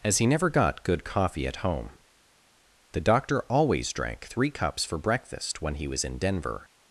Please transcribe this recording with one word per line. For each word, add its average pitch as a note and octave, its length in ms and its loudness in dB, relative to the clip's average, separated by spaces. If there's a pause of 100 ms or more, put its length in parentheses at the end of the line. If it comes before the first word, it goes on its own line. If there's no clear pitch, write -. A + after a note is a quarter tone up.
As G#2+ 140 2
he A#2 80 4
never D3 240 4
got G#2 340 2
good F2 200 0
coffee F2 420 0
at C2 120 -4
home, C#2 340 -2 (1000)
the - 80 -4
doctor A#2 440 2
always A#2 500 2
drank A#1 320 -4
three C#3 280 0
cups - 340 -4
for - 120 -4
breakfast - 640 -4
when D2+ 140 -2
he D2 120 -4
was C2+ 180 -4
in B1+ 140 -6
Denver. D2+ 480 -2 (240)